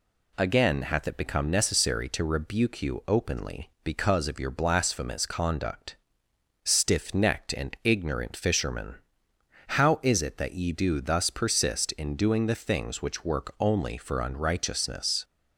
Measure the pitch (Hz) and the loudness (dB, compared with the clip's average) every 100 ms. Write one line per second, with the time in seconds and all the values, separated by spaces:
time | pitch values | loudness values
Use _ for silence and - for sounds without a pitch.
0 | _ _ _ - 95 127 113 69 65 73 | _ _ _ -2 2 4 4 2 0 -2
1 | - - 78 76 73 92 - - - 57 | -2 -6 -2 0 2 2 2 2 2 0
2 | 60 - 80 78 78 104 117 - 69 62 | -4 -4 0 0 -2 0 0 0 -4 -4
3 | - 110 - 64 50 50 - _ 82 80 | 0 0 0 -6 -6 -10 -14 _ -6 0
4 | - 92 73 71 67 65 82 87 - - | 2 4 2 -4 -6 0 2 2 0 -4
5 | 64 57 - - 85 78 60 - - - | -6 -4 -6 -2 0 0 -4 -8 -16 -20
6 | _ _ _ _ _ _ - - - 87 | _ _ _ _ _ _ 0 2 4 2
7 | - 95 104 - - - 67 - 113 107 | 2 2 2 2 -6 -6 -6 -2 0 2
8 | 82 62 57 - - - 69 60 52 53 | 0 -4 -4 -2 0 0 -2 -6 -8 -14
9 | _ _ _ _ _ _ - - 143 160 | _ _ _ _ _ _ -4 2 4 4
10 | 131 104 73 - 67 90 87 82 95 76 | 2 2 0 -4 -4 -2 -2 2 2 2
11 | 67 85 - - 113 - 67 - - - | 0 0 0 -2 0 2 0 0 -4 -4
12 | 73 73 104 110 110 113 - 87 58 - | -4 0 2 2 0 -2 -2 -2 -2 -6
13 | 73 - 85 71 - _ 104 104 64 57 | -6 -4 -2 -2 -4 _ 2 2 0 -6
14 | - 65 62 67 80 87 - - - 50 | -4 -2 -2 0 0 0 -2 -4 -4 -4
15 | - - - _ _ | -2 -4 -6 _ _